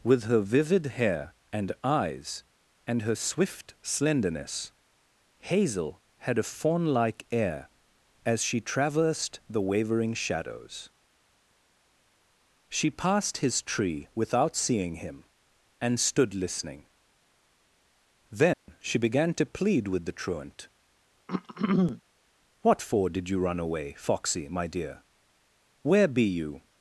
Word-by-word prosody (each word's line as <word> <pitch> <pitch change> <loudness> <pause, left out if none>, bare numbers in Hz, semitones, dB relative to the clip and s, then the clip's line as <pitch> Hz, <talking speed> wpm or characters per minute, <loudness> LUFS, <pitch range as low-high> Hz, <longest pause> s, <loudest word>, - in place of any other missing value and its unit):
With 125 +1 +5
her 115 +1 +4
vivid 140 - +2
hair - - 0 0.2
and 105 -3 -3
eyes - - -1 0.4
and 120 -1 0
her 115 +1 +1
swift 165 - -2
slenderness, 140 - 0 0.7
Hazel - - 0 0.2
had - - 0
a - - +2
fawn 165 +1 0
like 115 -6 +1
air 105 -10 -1 0.6
as 115 -1 +2
she 120 0 +1
traversed 155 +6 0
the 110 -1 -1
wavering 110 +3 +1
shadows. - - -5 1.8
She 155 - +1
passed 195 +6 +1
his 135 -4 +2
tree 85 - -2
without 120 +7 +2
seeing 95 -10 +1
him, - - -12 0.6
and 120 0 +1
stood 125 -7 +4
listening. 90 -6 -5 1.4
Then - - +2
she - - 0
began 140 +9 +2
to 155 - +2
plead 190 - +1
with 90 -3 -2
the - - -4
truant. - - -8 1.9
'What - - +5
for 95 -2 +1
did 90 +1 -5
you 95 -1 0
run 90 -1 0
away, 80 -4 -4
Foxy, 70 - -1
my 90 -1 -3
dear? 80 - -7 0.8
Where 195 +7 +7
be 125 -3 +3
you? 80 -8 -3
115 Hz, 115 wpm, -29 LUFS, 95-145 Hz, 1.9 s, Where